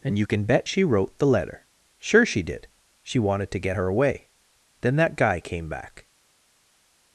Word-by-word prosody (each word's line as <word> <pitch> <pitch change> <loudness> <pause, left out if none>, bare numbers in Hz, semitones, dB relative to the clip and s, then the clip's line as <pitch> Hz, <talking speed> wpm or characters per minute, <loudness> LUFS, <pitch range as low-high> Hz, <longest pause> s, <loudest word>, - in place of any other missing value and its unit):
And 135 -7 -2
you 105 - +1
can 105 -1 -2
bet - - +2
she 195 0 +1
wrote 100 - 0
the 145 - +1
letter! 130 -5 0 0.3
Sure - - +5
she - - -1
did! - - -10 0.3
She 130 - -2
wanted 100 -2 -1
to 100 - -4
get 95 +1 -4
her 90 - -2
away 130 +7 0 0.5
then 125 +4 +1
that 165 +1 +2
guy - - +2
came 85 -3 -9
back. 80 -5 -13
105 Hz, 185 wpm, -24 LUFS, 95-135 Hz, 0.5 s, Sure